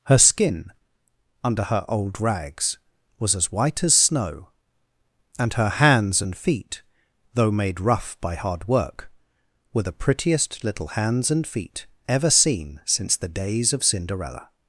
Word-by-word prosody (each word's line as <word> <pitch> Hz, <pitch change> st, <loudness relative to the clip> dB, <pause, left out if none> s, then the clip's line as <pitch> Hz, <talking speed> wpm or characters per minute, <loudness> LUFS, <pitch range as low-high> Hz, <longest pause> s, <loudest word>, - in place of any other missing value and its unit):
Her 135 Hz, -, +6 dB
skin, 120 Hz, -, +5 dB, 0.7 s
under 110 Hz, -4 st, -1 dB
her 100 Hz, -2 st, -3 dB
old 100 Hz, -3 st, -5 dB
rags, 100 Hz, -11 st, -3 dB, 0.4 s
was 105 Hz, -3 st, +2 dB
as 90 Hz, -1 st, 0 dB
white 140 Hz, -, -2 dB
as 170 Hz, -4 st, +6 dB
snow; 135 Hz, -, +4 dB, 0.9 s
and 120 Hz, -3 st, -2 dB
her 110 Hz, -2 st, 0 dB
hands 110 Hz, -8 st, +4 dB
and 95 Hz, -3 st, -7 dB
feet, -, -, -5 dB, 0.5 s
though 115 Hz, -3 st, +2 dB
made 100 Hz, -3 st, -3 dB
rough 115 Hz, +4 st, -2 dB
by 85 Hz, 0 st, -6 dB
hard 90 Hz, +2 st, -7 dB
work, 130 Hz, 0 st, -3 dB, 0.6 s
were 110 Hz, -, -1 dB
the 95 Hz, -, -7 dB
prettiest 145 Hz, -, -1 dB
little 105 Hz, -2 st, -6 dB
hands 115 Hz, +4 st, -1 dB
and 160 Hz, +1 st, 0 dB
feet 115 Hz, -7 st, -9 dB, 0.2 s
ever 135 Hz, +6 st, +1 dB
seen 80 Hz, -, +4 dB
since -, -, +2 dB
the 95 Hz, -, -9 dB
days 105 Hz, +7 st, -1 dB
of 140 Hz, -, -4 dB
Cinderella. 95 Hz, -1 st, -2 dB
110 Hz, 145 wpm, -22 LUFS, 95-125 Hz, 0.9 s, Her